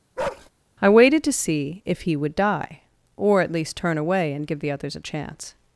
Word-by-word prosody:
I 200 - +5
waited 255 +9 +8
to 290 - +1
see 160 - -2
if 180 - -4
he 170 -4 -2
would 150 +1 -4
die, 195 -6 -1 0.3
or 200 -2 +3
at 170 - -3
least 160 -2 -4
turn 170 -3 -2
away 165 0 -1
and 145 +1 -7
give 155 -1 -6
the 145 0 -4
others 140 +1 -8
a - - -13
chance. 150 -2 -10
165 Hz, 200 wpm, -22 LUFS, 150-195 Hz, 0.3 s, waited